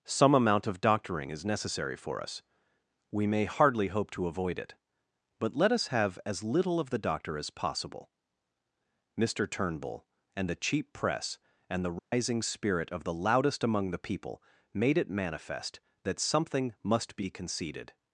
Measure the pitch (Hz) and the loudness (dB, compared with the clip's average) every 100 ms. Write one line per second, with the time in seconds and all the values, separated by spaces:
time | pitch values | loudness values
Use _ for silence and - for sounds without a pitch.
0 | - - 139 143 113 104 113 92 110 107 | -6 6 8 10 8 4 2 2 4 4
1 | - 82 69 76 95 104 92 - 71 64 | 0 -6 -4 -6 -4 -4 -4 -4 -4 -6
2 | - 55 50 - _ _ _ _ _ _ | -6 -6 -6 -12 _ _ _ _ _ _
3 | _ 104 104 107 104 - 147 117 98 104 | _ 0 2 2 0 4 4 4 0 0
4 | 98 - 87 80 92 82 - - _ _ | -2 -2 -2 0 -2 -2 -8 -14 _ _
5 | _ _ _ _ 110 131 202 233 - 120 | _ _ _ _ -2 2 2 2 0 2
6 | 104 92 - 98 107 147 180 170 135 120 | 2 0 -6 -4 0 0 2 0 -2 -2
7 | 98 78 - 76 73 - 82 - - - | -2 -2 -4 -6 -6 -4 -4 -4 -8 -12
8 | - _ _ _ _ _ _ _ _ _ | -16 _ _ _ _ _ _ _ _ _
9 | _ - 110 - 104 - 92 78 65 55 | _ 0 0 0 -2 0 -2 -2 -8 -10
10 | _ _ _ - 92 82 - 151 - - | _ _ _ -4 -4 -2 -2 -2 -4 -2
11 | 98 64 - - _ _ _ 92 90 87 | -2 -2 -6 -10 _ _ _ -2 -2 -4
12 | _ 123 120 117 - - 107 87 80 87 | _ -2 0 -2 -2 -2 0 0 -2 -6
13 | 87 82 98 123 139 - 120 107 95 85 | -4 -2 2 4 2 0 0 0 0 -4
14 | - 92 64 55 _ _ _ 98 123 156 | -4 -6 -6 -12 _ _ _ 0 2 2
15 | - 98 90 76 - 67 - - _ _ | 0 -2 -2 -6 -6 -8 -8 -14 _ _
16 | 95 90 - 156 165 135 127 - 101 113 | -6 -2 0 0 0 -2 -4 -4 0 0
17 | - - 95 - 87 - 82 65 60 _ | 0 -6 -6 -6 -8 -6 -6 -6 -12 _
18 | _ | _